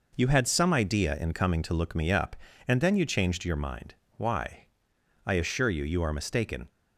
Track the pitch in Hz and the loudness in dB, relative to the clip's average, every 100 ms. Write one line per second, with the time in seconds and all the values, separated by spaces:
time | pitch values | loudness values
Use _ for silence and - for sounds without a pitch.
0 | _ - 127 139 120 - 175 151 98 104 | _ 0 4 4 4 2 4 4 2 2
1 | 82 76 82 - 92 82 - 82 85 85 | 2 0 -2 0 0 0 0 -2 0 0
2 | 80 95 - - - - - 123 175 143 | 2 2 0 -10 -20 -12 -2 2 2 2
3 | 85 - 90 85 87 76 71 62 - - | 0 0 0 0 -2 -2 -4 -8 -14 -20
4 | _ - 110 98 58 - _ _ _ _ | _ -6 -4 -2 -6 -12 _ _ _ _
5 | _ _ - 92 82 - 127 80 73 87 | _ _ -2 -2 -2 -2 -2 -2 -2 0
6 | 80 73 - 123 110 65 58 _ _ | 0 -2 -4 -4 -4 -8 -12 _ _